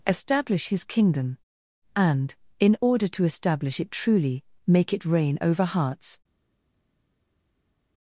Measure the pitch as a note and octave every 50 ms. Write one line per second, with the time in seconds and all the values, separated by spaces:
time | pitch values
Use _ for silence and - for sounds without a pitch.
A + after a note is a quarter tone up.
0 | _ - F#3 - - - C4+ C#4 C#4+ - G#3 D#3+ - - G3+ F3+ - - - A3+
1 | G#3+ F#3+ D3 C3+ C3 B2+ C3 _ _ _ _ _ _ _ _ _ _ _ _ G3+
2 | F#3+ E3+ C#3+ C3+ C3+ C3+ - _ - - _ _ G3+ G3+ G#3+ - B3 B3 B3 A#3
3 | G#3+ F3+ - - F3+ E3 - - - F#3 D#3+ D3 D3+ C3+ - - D#3+ - - -
4 | - A#3 A3 G3 D3+ C3+ B2+ C3+ _ - - - _ - F3+ F3+ F3 - G3+ G3+
5 | - D#3+ E3+ E3 D#3 C#3+ C#3+ - - E3 E3+ E3 F#3 E3+ F#3 F#3 D3 B2+ C3 _
6 | - - - _ _ _ _ _ _ _ _ _ _ _ _ _ _ _ _ _
7 | _ _ _ _ _ _ _ _ _ _ _ _ _ _ _ _ _ _ _ _
8 | _ _